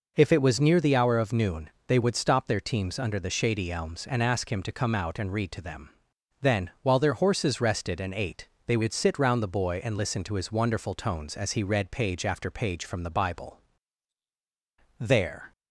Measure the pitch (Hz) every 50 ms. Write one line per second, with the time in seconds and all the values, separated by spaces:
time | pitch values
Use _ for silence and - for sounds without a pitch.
0 | _ _ _ - 151 - 170 151 135 131 113 117 147 156 170 180 147 147 135 127
1 | 123 123 120 117 113 101 120 113 110 98 80 76 80 - _ _ _ - 127 127
2 | 110 120 113 - - - 135 131 - - 117 98 _ - - 107 95 92 - -
3 | - 110 101 98 78 90 - - - 117 110 107 92 85 87 85 82 80 85 -
4 | - - 135 120 117 120 123 113 - - 110 98 92 - - - 131 117 113 101
5 | 87 82 85 - 107 95 95 107 101 - - - 80 80 76 69 71 - _ _
6 | _ _ _ _ _ _ _ _ - 131 120 101 92 - - _ _ 131 127 131
7 | 151 147 120 - 180 196 190 - - 151 120 - 120 110 101 - - - 90 85
8 | 95 95 95 104 104 85 - - - _ _ _ _ - 120 113 110 110 - -
9 | - 196 - - 139 127 123 120 107 95 90 101 92 87 87 92 - 117 107 101
10 | 104 - - 104 87 - 107 95 87 - 107 110 113 117 113 107 - 104 92 -
11 | - 113 90 80 76 76 - - 101 95 - 113 101 95 107 104 98 - - -
12 | 120 95 90 85 - 104 90 - - 92 - - 120 104 87 82 - - - 90
13 | 85 85 82 107 98 90 85 - - - - _ _ _ _ _ _ _ _ _
14 | _ _ _ _ _ _ _ _ _ _ _ _ _ _ _ _ _ _ _ _
15 | 127 104 135 110 90 - - - - - _ _ _ _